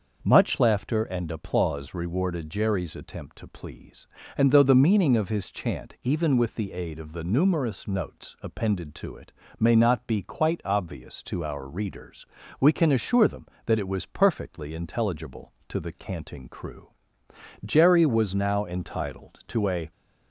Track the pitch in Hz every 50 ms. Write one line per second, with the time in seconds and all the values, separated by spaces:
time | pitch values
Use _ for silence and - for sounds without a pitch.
0 | _ _ _ _ - 95 120 160 190 - - - 127 113 107 101 - - 117 110
1 | 110 - 95 92 90 78 82 78 - - - 117 95 80 76 71 69 - - 87
2 | 85 87 85 92 92 92 87 85 78 78 - 101 107 110 107 95 90 82 - 76
3 | - - - 87 76 73 _ - - - - - - 82 64 - - - - -
4 | - _ _ - - - - - 139 135 135 143 147 131 131 131 135 165 208 208
5 | 180 147 123 113 101 90 110 104 - - _ - - 120 92 69 60 - - _
6 | _ 123 147 151 170 156 135 120 120 110 _ - 104 95 87 90 90 82 78 76
7 | 78 78 78 85 82 87 101 139 185 196 180 156 131 117 101 - - - 98 95
8 | 82 - _ _ - - - _ - 87 _ - 117 107 104 87 85 73 - -
9 | - 80 60 58 - - _ _ - - - _ 110 117 117 113 117 120 127 120
10 | _ - 110 104 92 - - - 156 160 170 - _ 95 101 104 95 78 76 64
11 | - - - - - - 104 90 80 76 73 71 67 69 76 92 110 113 - -
12 | - - - - - _ _ - - - - - 135 151 - - 165 156 139 120
13 | - - - 247 220 - - - - - _ _ _ - 113 107 98 92 95 92
14 | - _ _ - 196 196 - - 71 - _ - 76 73 78 82 87 - - 120
15 | 113 101 85 78 80 69 62 64 64 _ _ _ _ _ - 98 80 85 82 _
16 | - - 92 85 78 - - 69 64 - - - - 76 62 - - _ _ _
17 | _ _ _ _ _ _ - - - - - - - 110 - 151 165 180 180 170
18 | 165 143 113 113 110 92 95 98 101 101 101 101 104 87 90 92 90 - - 90
19 | 76 71 64 - - - - - - - - 113 101 98 90 87 80 78 _ _
20 | _ _ _ _ _ _